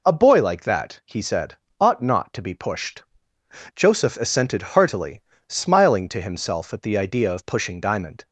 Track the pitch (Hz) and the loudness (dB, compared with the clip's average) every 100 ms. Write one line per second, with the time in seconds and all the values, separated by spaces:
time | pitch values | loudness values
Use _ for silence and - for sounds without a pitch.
0 | 190 160 254 226 101 87 - 90 - - | 2 4 6 6 4 -2 -2 -2 -4 -16
1 | _ 110 101 95 76 - _ _ 214 - | _ -8 -4 -4 -4 -14 _ _ 2 2
2 | 123 113 - - 95 90 - 78 - - | 0 0 0 -10 -10 -8 -6 -6 -10 -14
3 | _ _ _ _ _ - - - 190 220 | _ _ _ _ _ -20 -20 2 2 2
4 | 127 - 117 - 127 104 - - 180 95 | -2 -2 -2 0 0 -4 0 2 2 0
5 | 76 - _ _ _ - - 185 190 104 | -8 -12 _ _ _ -8 2 4 4 2
6 | 92 117 92 87 - 85 - 110 110 104 | -2 -8 -8 -8 -6 -6 -8 -10 -4 -2
7 | 98 123 104 90 - 117 - 87 95 104 | -2 -2 -2 -4 -6 -6 -6 -6 -4 -4
8 | 80 - _ | -6 -14 _